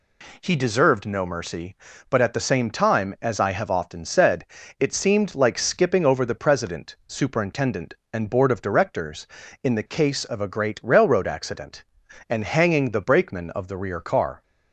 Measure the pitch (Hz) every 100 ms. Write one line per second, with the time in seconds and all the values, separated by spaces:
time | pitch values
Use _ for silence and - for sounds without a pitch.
0 | _ _ - - - 160 127 107 165 113
1 | 104 101 90 85 - 90 87 - - -
2 | _ 127 120 117 - 131 117 - 214 143
3 | 98 - 120 107 98 95 95 92 85 87
4 | 82 - 156 87 - - - _ 135 -
5 | 196 208 208 135 123 - - - 180 190
6 | 147 131 120 113 156 135 110 82 62 -
7 | _ - 135 117 98 - 135 95 80 -
8 | _ 113 107 123 135 120 104 123 190 -
9 | 78 - - - - - 131 113 - -
10 | 143 139 - 113 101 107 107 101 110 170
11 | 214 110 87 76 - 78 71 - _ _
12 | _ - - 113 101 156 175 156 131 104
13 | 95 151 185 95 85 - 92 95 95 87
14 | - 131 76 - _ _ _